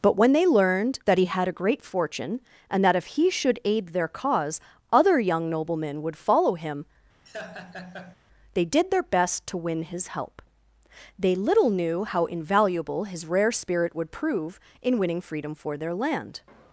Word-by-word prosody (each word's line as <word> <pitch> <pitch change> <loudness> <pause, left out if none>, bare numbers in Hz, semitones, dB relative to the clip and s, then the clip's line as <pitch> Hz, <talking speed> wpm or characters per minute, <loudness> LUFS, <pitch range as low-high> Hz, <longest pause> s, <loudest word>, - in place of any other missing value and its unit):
But 200 -1 +4
when 235 +6 +7
they 320 +5 +5
learned 205 - +3
that 195 -3 +5
he 185 - +5
had 180 +1 -1
a 180 - -4
great 220 +9 0
fortune, 180 - -4 0.3
and 195 0 +1
that 180 -1 +6
if 175 -2 -1
he 325 +5 +2
should 250 -10 0
aid 205 -5 -1
their 180 -3 0
cause 165 - -1 0.3
other 355 -10 +7
young 165 -5 -1
noblemen 155 -2 -4
would 160 0 -6
follow 325 - +3
him, 155 -3 -8 1.7
they 180 -3 +2
did 325 - +2
their 380 -2 +1
best 180 - +1
to 185 - -6
win 165 -2 -4
his 175 +2 -5
help. - - -9 0.8
They 185 -2 +2
little 370 - +4
knew 175 -2 -1
how 175 -5 0
invaluable 175 -1 0
his 170 -5 -9
rare 195 +6 +2
spirit 175 -7 0
would 165 -1 -6
prove 195 - -4 0.2
in 250 0 +1
winning 175 -4 -1
freedom 150 -3 -8
for 150 -1 -7
their 160 +3 -5
land. 255 - -4
180 Hz, 170 wpm, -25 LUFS, 165-215 Hz, 1.7 s, when